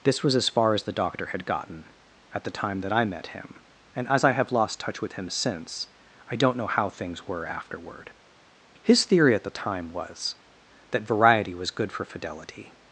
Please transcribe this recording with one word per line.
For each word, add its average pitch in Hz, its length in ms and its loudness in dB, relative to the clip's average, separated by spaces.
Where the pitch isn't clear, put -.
This - 200 2
was 135 120 2
as 123 140 2
far 113 240 4
as 101 100 0
the - 80 -6
doctor 92 360 -4
had 92 180 -8
gotten, 80 400 -6
at 101 100 -6
the 104 60 -6
time 98 300 -4
that 95 120 -4
I 117 120 4
met 90 240 -6
him; - 340 -16
and 123 120 -4
as 135 160 4
I 139 80 6
have 127 200 0
lost 110 280 2
touch - 220 -8
with 107 120 -6
him 92 160 -8
since, - 580 -6
I 123 60 -4
don't 123 220 2
know 110 100 -4
how 104 200 0
things 87 380 -10
were 82 200 -6
afterward. 82 680 -12
His - 240 4
theory 156 280 6
at 98 100 0
the 98 60 -6
time 90 420 -6
was, 85 440 -8
that 110 100 0
variety 110 520 6
was 90 160 -6
good 104 220 -4
for - 120 -6
fidelity. - 680 -12